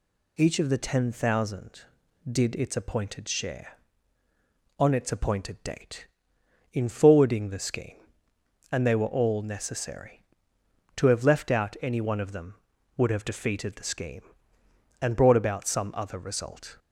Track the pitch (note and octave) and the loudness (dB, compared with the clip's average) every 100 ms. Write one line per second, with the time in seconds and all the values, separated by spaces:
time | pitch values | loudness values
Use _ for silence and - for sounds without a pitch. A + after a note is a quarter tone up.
0 | _ _ _ - D#3+ - C#3+ C3 - C3+ | _ _ _ 2 2 4 0 0 0 0
1 | B2 - A#2 A2 G#2+ G2 - - - _ | 0 -2 0 0 -2 -6 -14 -20 -20 _
2 | _ _ C3+ A#2+ A#2 A#2+ B2 - - A2+ | _ _ -4 0 0 0 -4 -6 -4 -6
3 | G2 - G#2 - F#2+ C2 - - _ _ | -6 -10 -8 -6 -6 -10 -16 -20 _ _
4 | _ _ _ _ _ _ _ - C#3+ C3 | _ _ _ _ _ _ _ 0 2 2
5 | - A2 - G2+ - G2 - - - - | -2 -2 -2 -2 -4 -12 -12 -12 -14 -18
6 | - _ _ _ _ _ _ C#3+ A#2+ - | -18 _ _ _ _ _ _ -2 -2 6
7 | D3+ D3+ C3 A2+ G2+ G2 - - D#2+ - | 8 10 6 2 -4 -8 -8 -10 -14 -20
8 | _ _ _ _ _ _ _ C3 B2 A2+ | _ _ _ _ _ _ _ 0 2 2
9 | G#2+ C3+ A#2 G#2+ G#2+ G2+ - A2 - G1+ | 0 0 0 0 -4 -8 -8 -8 -10 -12
10 | - - _ _ _ _ _ _ _ - | -16 -20 _ _ _ _ _ _ _ 2
11 | C3+ A#2 C3 D3 - A#2+ G#2 - C3+ A#2+ | 4 6 4 2 2 0 0 -6 -4 -2
12 | A2 G#2 F#2+ G2 E2+ - _ _ _ - | -2 -4 -4 -8 -12 -20 _ _ _ 0
13 | A#2+ G#2+ - - A#2+ G2+ G2+ - - - | 0 0 -4 -6 -4 -4 -8 -10 -10 -8
14 | D#2+ C2 - _ _ _ _ _ _ _ | -10 -12 -20 _ _ _ _ _ _ _
15 | B2 A#2 B2+ A#2 G#2+ G2 - A#2 G2+ - | -4 4 6 6 2 -4 -6 -4 -4 -8
16 | G2+ F#2+ F2+ - - - - - _ | -8 -10 -10 -10 -10 -14 -20 -20 _